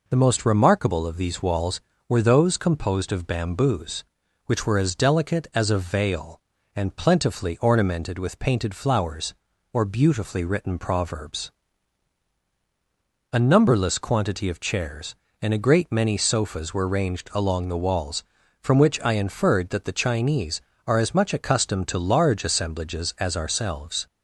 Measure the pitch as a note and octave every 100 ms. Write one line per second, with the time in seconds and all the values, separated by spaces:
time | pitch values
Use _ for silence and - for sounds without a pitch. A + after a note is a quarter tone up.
0 | _ B2+ B2+ - A#2 G#2 C#3 G3+ A2 E2+
1 | E2 E2 F2+ - F#2 E2 F2 - _ _
2 | _ A#2+ A2 C3 F3 - F3+ D#3 - F#2+
3 | F#2 G2 F2 F2 E2+ F2 C3+ G2+ - -
4 | - _ _ _ - A#2 - G2+ F#2+ F2
5 | C3 D#3+ D3+ E3+ - A2+ G#2+ G#2 F2+ G2
6 | G2+ F2 - - _ _ _ - G2 -
7 | - F3+ A#2 - F2+ E2+ A#2+ A#2 G2 E2+
8 | E2 F#2 F#2 - - B2 A2 - C#3 A#2+
9 | E2+ D#2+ - - _ _ _ B2 G#2 G#2+
10 | D3+ B2 F#2+ F#2+ E2+ G2+ G2 F2 - F#2
11 | F2 - D2 - - _ _ _ _ _
12 | _ _ _ _ _ _ _ _ _ _
13 | _ _ _ A#2+ B2 G3 A3+ A2 F#2 -
14 | - A2+ G#2 G2 G2 E2+ - G#2 D#2 C#2+
15 | - - _ _ G#2+ G#2+ A2+ E3 E3 A2
16 | A2 G2+ - A2+ G#2 E2 E2 G2 F#2 G2
17 | F#2+ F2+ - G#2 G2 F2+ F2+ F2 F#2 F2+
18 | D2 - _ _ _ _ - C3 D3+ -
19 | - A2 G2 - F#3+ G#2 F2+ G#2 - -
20 | B2 A#2 B2+ D3+ D#2+ - _ _ - A2+
21 | A2+ F3+ G3+ D3+ - C3+ - G2 F2+ F#2
22 | F2+ C3 E3+ G#2+ - - E2+ D#2+ D#2 D#2+
23 | E2+ - F#2 E2+ D#2+ - A2 D2+ D#2 -
24 | - _